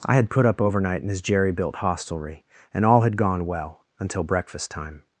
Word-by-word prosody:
I 125 - +3
had 120 -5 +4
put 130 -3 +5
up 110 - +1
overnight 100 -3 0
in 100 - -5
his 95 -2 -4
jerry 95 -1 +2
built 85 - -4
hostelry, 75 -1 -5 0.3
and 100 - 0
all 120 +2 +8
had 115 -3 +1
gone 95 -5 0
well 85 0 -7 0.2
until 95 -1 -4
breakfast 80 - -3
time. 75 -1 -11
95 Hz, 210 wpm, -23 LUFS, 85-110 Hz, 0.3 s, all